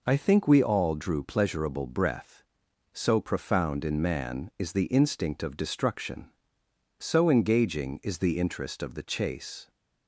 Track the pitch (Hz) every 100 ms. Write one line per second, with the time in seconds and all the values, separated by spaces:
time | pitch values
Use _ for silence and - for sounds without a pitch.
0 | - 139 - 202 175 143 117 104 85 78
1 | 82 76 69 107 104 80 78 69 67 65
2 | 87 60 - - _ _ _ _ _ -
3 | - 110 - 92 - 98 82 71 78 76
4 | 85 78 62 64 92 - 90 98 90 131
5 | 143 - 82 73 78 69 80 - 127 -
6 | - 52 - _ _ _ _ _ _ _
7 | - 165 170 127 101 117 110 78 67 71
8 | 107 87 92 85 90 - 67 - 71 -
9 | - - 92 67 - - - _ _ _